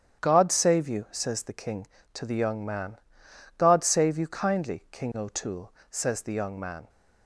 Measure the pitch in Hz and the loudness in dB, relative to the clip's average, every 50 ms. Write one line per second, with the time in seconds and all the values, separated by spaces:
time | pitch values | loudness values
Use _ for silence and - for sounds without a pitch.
0 | _ _ _ _ - 151 156 175 185 175 - - - 180 170 165 151 139 117 104 | _ _ _ _ 2 6 8 8 6 6 2 2 4 4 4 4 2 -2 -6 -6
1 | 104 - - - - 135 113 110 - - 107 - - 120 110 98 95 _ _ _ | -6 -8 -10 -6 -4 -4 -4 -4 -8 -10 -12 -8 -8 -6 -6 -6 -8 _ _ _
2 | _ _ _ - - 113 117 113 113 110 110 107 104 104 104 101 95 95 110 - | _ _ _ -10 -6 -4 -2 0 0 0 -2 -4 -6 -6 -6 -6 -6 -8 -12 -18
3 | _ _ _ _ - - - - - - _ - 170 165 175 170 - - - 170 | _ _ _ _ -20 -20 -20 -20 -20 -20 _ 4 6 6 6 6 4 2 2 4
4 | 156 160 156 156 160 156 - - - 196 196 190 160 117 87 82 _ _ - - | 4 2 2 -2 -4 -6 -6 -4 -2 0 0 0 -2 -4 -8 -10 _ _ -12 -8
5 | 135 120 117 110 104 101 _ - - 113 95 87 95 - _ _ - _ - - | -8 -6 -4 -6 -8 -6 _ -6 -6 -6 -6 -6 -10 -16 _ _ -20 _ -8 -4
6 | - 131 113 - - - 107 107 104 98 98 95 95 90 85 82 - _ _ _ | -2 -2 -2 -4 -6 -4 -4 -4 -4 -4 -6 -8 -8 -8 -10 -12 -14 _ _ _
7 | _ _ _ _ _ | _ _ _ _ _